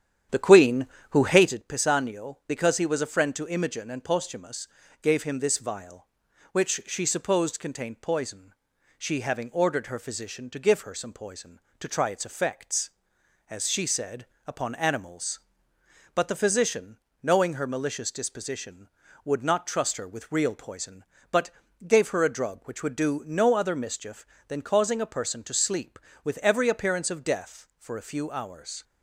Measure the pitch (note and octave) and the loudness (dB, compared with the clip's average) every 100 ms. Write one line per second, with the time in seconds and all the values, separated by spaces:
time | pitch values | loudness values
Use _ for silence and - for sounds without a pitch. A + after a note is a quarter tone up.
0 | _ _ _ C3 - G3 B2+ B2 C3 - | _ _ _ -2 12 12 12 2 -4 -10
1 | - D3 B2+ F3+ F3+ A#2 _ C#3 D#3 C#3+ | 0 2 6 6 6 0 _ -2 2 2
2 | B2+ G2+ A#2+ C#3 - C#3+ E3+ E3 E3 D3+ | 0 -8 -14 -16 -8 0 2 2 0 0
3 | D3 - D3 C#3 D#3 F3 E3 A#2 G#2+ B2+ | 0 0 0 -2 -6 -4 -4 -6 -10 -10
4 | - E3+ - A2+ F2 - - _ _ _ | -2 -2 -2 -14 -12 -14 -14 _ _ _
5 | D3+ D#3 D3 C3+ C#3 - A#2 G#2 F2+ F2+ | 2 2 0 -4 -2 -2 -4 -8 -12 -20
6 | _ _ _ _ _ F#3 F#3 - - - | _ _ _ _ _ -2 0 -4 -6 -4
7 | E3+ E3 - F#3 E3 - D#3+ C#3 A#2 A2+ | -2 -2 0 2 0 -4 -10 -8 -10 -8
8 | - D#3+ B2+ G2 F#2+ _ _ _ _ _ | -4 -2 -4 -10 -20 _ _ _ _ _
9 | - D3 B2 A#2+ A#2+ E3+ F3+ C#3+ A2 B2 | -4 -2 -2 -4 -4 0 0 0 -6 -8
10 | - A2+ G#2+ - B2+ C#3+ E3 G#3 - F#2+ | -8 -10 -10 -12 -12 0 2 2 0 -12
11 | A#2+ - G#2 F#2 F2+ E2+ _ _ - - | -14 -12 -14 -14 -18 -20 _ _ -6 0
12 | A#2+ G2 - - E3+ - - - - _ | 0 -2 -10 -2 -4 -4 -6 -6 -6 _
13 | _ _ _ _ _ G#2+ - - F3 - | _ _ _ _ _ -6 -2 -2 0 -2
14 | G2 B2 - _ - - B2 A#2+ D#3+ C3+ | -4 -12 -16 _ -14 -6 -6 0 0 0
15 | F2+ F2 - - _ _ _ _ _ - | -6 -8 -8 -8 _ _ _ _ _ -20
16 | _ - E3+ F#3+ G3+ G#3 A#3+ G#2+ F#2 A2 | _ -2 -2 0 2 2 0 -2 -12 -20
17 | _ _ C#3+ F#3 F3+ C#3 C3 C3 C#3 - | _ _ 2 4 4 0 -4 -4 -4 -4
18 | A2+ - A#2+ - A2+ C3+ - F2+ G2+ _ | -8 -6 -10 -8 -8 -8 -10 -18 -20 _
19 | _ - C#3+ C#3 C#3 E3+ - E3+ C3+ - | _ -12 -2 0 2 0 0 -2 -2 -4
20 | F#2+ A2 - D#3 C#3+ G#2 - F#2 - F#2+ | -10 -14 -4 0 0 -2 -14 -12 -12 -14
21 | _ _ _ F3 E3+ _ _ _ F3 A3+ | _ _ _ 0 0 _ _ _ 4 6
22 | G#3 F3+ D#3+ A#2+ A#2 F#2+ - - D#3 B2 | 6 2 2 2 -6 -6 -14 -6 -6 0
23 | D#3 C#3+ D#3 D#3+ A#3 A3 F#3 D#3 A#2+ - | 0 0 -4 2 4 4 0 -4 -6 -10
24 | G#2 G#2+ - - _ C#3+ - G3+ G#3 A3+ | -12 -16 -20 -20 _ -10 2 2 2 -2
25 | G#3+ - A#2 A#2+ - B2+ - F#3 - - | -4 -4 -4 -6 -4 -2 0 -2 -4 -18
26 | _ - D3+ C3+ G#3 G#3+ A#3+ A3 F#3+ F3+ | _ -8 -6 2 2 4 2 0 -2 -2
27 | E3 E3+ C3+ A2+ F#2 - - _ - A2+ | -4 -4 -2 -2 -4 -20 -20 _ -10 -10
28 | - D3 D3+ C3+ G#2+ E2+ - - _ _ | -6 -6 -4 -6 -8 -12 -14 -14 _ _